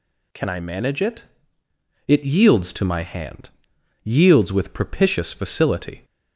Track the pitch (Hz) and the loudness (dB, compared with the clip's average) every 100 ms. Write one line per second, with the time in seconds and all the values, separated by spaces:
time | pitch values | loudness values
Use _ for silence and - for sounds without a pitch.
0 | _ _ _ - 104 90 85 90 123 139 | _ _ _ -10 -8 -6 -8 -4 -4 -4
1 | 202 233 _ _ _ _ _ _ _ _ | -6 -6 _ _ _ _ _ _ _ _
2 | - 143 139 160 226 113 85 - 95 85 | 0 0 2 4 4 4 0 -2 -2 -2
3 | 85 90 76 - - _ _ _ _ _ | -6 -10 -10 -14 -20 _ _ _ _ _
4 | 107 123 185 143 95 95 - - - - | -2 4 6 6 4 -2 -4 -6 -8 -2
5 | 190 - - - 101 - 156 87 - - | -2 0 -6 -6 -6 0 0 0 -6 -16
6 | _ _ _ | _ _ _